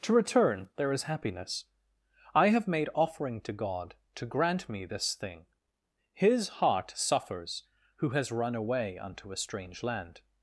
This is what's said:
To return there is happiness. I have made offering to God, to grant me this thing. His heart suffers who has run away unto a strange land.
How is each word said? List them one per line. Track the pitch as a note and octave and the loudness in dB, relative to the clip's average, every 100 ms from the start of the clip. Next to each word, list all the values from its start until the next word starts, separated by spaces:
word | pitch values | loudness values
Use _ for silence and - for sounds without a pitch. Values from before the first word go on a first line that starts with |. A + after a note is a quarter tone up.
To | - | 6
return | A#3 A3 C4 F3+ G2 F#2+ - | 4 6 6 6 2 -6 -2
there | C#3 | 0
is | C#3 | 0
happiness. | - D#3 A2+ F2+ F#2 - - _ _ _ _ _ - | -2 -2 -2 -4 -8 -10 -12 _ _ _ _ _ 0
I | D3+ G3 | 4 6
have | A3+ F#3+ | 4 2
made | D#3+ D3+ | 0 0
offering | - D#3+ - C#3 A2+ | 2 0 0 -4 -4
to | - | -6
God, | G#2 G#2 F2+ F2 - _ | -4 -4 -4 -8 -14 _
to | - A#2+ | -10 -4
grant | B2+ E3+ F3+ - | 0 2 0 -4
me | G2+ F2+ | -8 -6
this | G2+ - | -4 -4
thing. | - G2 E2 F2 _ _ _ _ _ _ | -4 -8 -10 _ _ _ _ _ _ _
His | - G3 B3 G3 | 2 4 4 -2
heart | - D#3 F#2+ - | 2 2 2 -2
suffers | - - C#3 - F2+ E2+ - _ _ _ _ | -6 0 0 0 -10 -8 -12 _ _ _ _
who | D3+ | -2
has | C#3 B2+ | -2 -2
run | A#2 A#2+ | -2 -2
away | A#2+ A2 B2+ G#2+ F2+ | -2 -2 -2 -2 -6
unto | F#2+ F2+ G2+ | -10 -12 -10
a | F#2+ | -8
strange | - G#2 F2+ F2 | -6 -8 -8 -6
land. | A#2+ A2+ F2 - _ _ | -4 -4 -8 -16 _ _